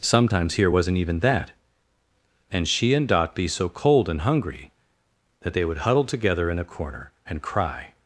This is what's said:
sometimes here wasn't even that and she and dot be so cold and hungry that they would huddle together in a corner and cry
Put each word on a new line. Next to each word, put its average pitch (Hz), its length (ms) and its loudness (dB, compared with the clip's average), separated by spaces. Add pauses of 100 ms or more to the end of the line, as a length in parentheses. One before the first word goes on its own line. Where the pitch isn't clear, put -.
sometimes 104 540 2
here 95 160 4
wasn't 90 280 2
even 85 220 -2
that 123 320 0 (960)
and 87 180 -2
she 120 260 0
and 147 140 0
dot 85 280 2
be 90 120 -2
so 90 200 -2
cold 135 400 2
and 78 140 -4
hungry 120 500 -2 (680)
that 87 140 -6
they 90 120 0
would 82 140 -4
huddle 131 260 2
together 90 460 -2
in 87 80 -2
a 85 60 -4
corner - 480 -12 (120)
and 78 160 -8
cry 73 540 -4 (120)